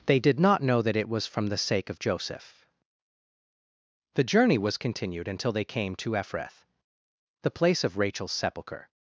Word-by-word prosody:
They 140 -3 +5
did 145 +2 +4
not 195 0 +6
know 125 -3 +3
that 110 -1 0
it 110 0 0
was 110 -2 -2
from 110 -2 -3
the 105 0 -3
sake - - 0
of - - -9
Joseph. - - -5 1.5
The 140 - +4
journey 215 - +5
was 105 -1 -1
continued 95 -8 -5
until 100 +4 -2
they 105 -1 -2
came 100 -4 -4
to 115 - -5
Ephrath, 100 -3 -5 0.8
the - - +1
place 170 -1 +3
of 95 - -2
Rachel's 100 -1 -2
sepulchre. - - -5
110 Hz, 170 wpm, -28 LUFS, 100-140 Hz, 1.5 s, not